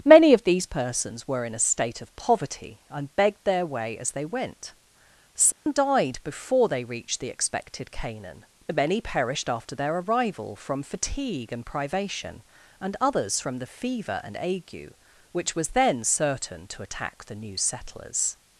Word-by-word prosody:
Many 315 Hz, -1 st, +13 dB
of 230 Hz, -2 st, +6 dB
these 180 Hz, +1 st, +4 dB
persons 120 Hz, -2 st, -3 dB
were 125 Hz, -3 st, -2 dB
in 115 Hz, -, -8 dB
a 110 Hz, -, -9 dB
state 115 Hz, 0 st, +2 dB
of -, -, -17 dB
poverty, 145 Hz, -, -1 dB
and 140 Hz, -1 st, -9 dB
begged 205 Hz, +1 st, +3 dB
their 180 Hz, -3 st, +1 dB
way 115 Hz, -6 st, -6 dB
as 125 Hz, -, -1 dB
they 140 Hz, +2 st, -6 dB
went. 250 Hz, +12 st, -7 dB, 0.6 s
Some 305 Hz, -, +6 dB
died 275 Hz, -, +2 dB
before 235 Hz, -, +2 dB
they 125 Hz, -10 st, -3 dB
reached 120 Hz, -1 st, -5 dB
the -, -, -7 dB
expected -, -, -3 dB
Canaan; 105 Hz, -5 st, -12 dB, 0.3 s
many -, -, +2 dB
perished -, -, -2 dB
after -, -, -4 dB
their 145 Hz, +3 st, -2 dB
arrival 180 Hz, -, -1 dB
from 140 Hz, +6 st, -5 dB
fatigue 195 Hz, -, -5 dB
and 120 Hz, 0 st, -8 dB
privation; 165 Hz, +9 st, -5 dB, 0.4 s
and 190 Hz, +2 st, -6 dB
others 250 Hz, -, +2 dB
from 130 Hz, -3 st, -4 dB
the 130 Hz, -, -9 dB
fever 245 Hz, -, -5 dB
and -, -, -11 dB
ague, 170 Hz, -, -6 dB, 0.4 s
which 175 Hz, -1 st, -1 dB
was 165 Hz, -3 st, -2 dB
then 250 Hz, -, +3 dB
certain 140 Hz, 0 st, +1 dB
to -, -, -11 dB
attack -, -, -8 dB
the -, -, -13 dB
new 105 Hz, -3 st, -8 dB
settlers. -, -, -1 dB
150 Hz, 160 wpm, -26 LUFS, -, 0.6 s, Many